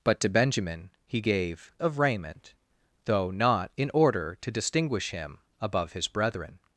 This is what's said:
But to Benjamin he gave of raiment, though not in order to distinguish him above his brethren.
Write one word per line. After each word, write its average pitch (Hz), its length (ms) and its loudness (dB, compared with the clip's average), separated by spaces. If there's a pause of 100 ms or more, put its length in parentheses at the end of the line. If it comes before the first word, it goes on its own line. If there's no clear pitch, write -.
But 110 180 4
to 107 80 2
Benjamin 95 600 0 (160)
he 117 160 -4
gave 95 540 -2
of 156 220 -2
raiment, 107 560 -2 (520)
though 95 240 2
not 101 460 2
in 139 180 -2
order 101 460 2
to - 100 -8
distinguish 117 600 -2
him 78 280 -10 (220)
above 98 320 -2
his 95 160 -6
brethren. 104 500 -4 (200)